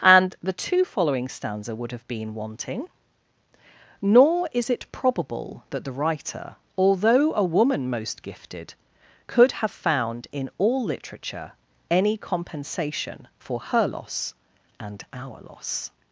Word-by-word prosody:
And 185 Hz, 0 st, +9 dB
the 190 Hz, +2 st, -2 dB
two 360 Hz, -, +2 dB
following 145 Hz, -, 0 dB
stanza 105 Hz, -2 st, -6 dB
would 120 Hz, +1 st, -7 dB
have 120 Hz, -1 st, -10 dB
been 110 Hz, -2 st, -6 dB
wanting; 110 Hz, -, -6 dB, 1.1 s
nor 280 Hz, -, +7 dB
is 245 Hz, 0 st, -1 dB
it 245 Hz, -, -2 dB
probable 255 Hz, -1 st, -2 dB
that -, -, -5 dB
the 135 Hz, -, -6 dB
writer, 150 Hz, +3 st, -3 dB, 0.2 s
although 215 Hz, -, +5 dB
a 210 Hz, -, +3 dB
woman 180 Hz, -, +3 dB
most 115 Hz, -3 st, -4 dB
gifted, -, -, -12 dB, 0.5 s
could 245 Hz, +2 st, +7 dB
have 215 Hz, -, -2 dB
found 120 Hz, -8 st, -1 dB
in 135 Hz, -2 st, -5 dB
all 240 Hz, +6 st, +2 dB
literature -, -, -7 dB, 0.4 s
any 200 Hz, +5 st, +4 dB
compensation 165 Hz, -5 st, -5 dB
for -, -, -6 dB
her -, -, +2 dB
loss -, -, -5 dB, 0.4 s
and 105 Hz, -1 st, -10 dB
our 130 Hz, -2 st, -11 dB
loss. -, -, -6 dB
175 Hz, 130 wpm, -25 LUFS, -, 1.1 s, And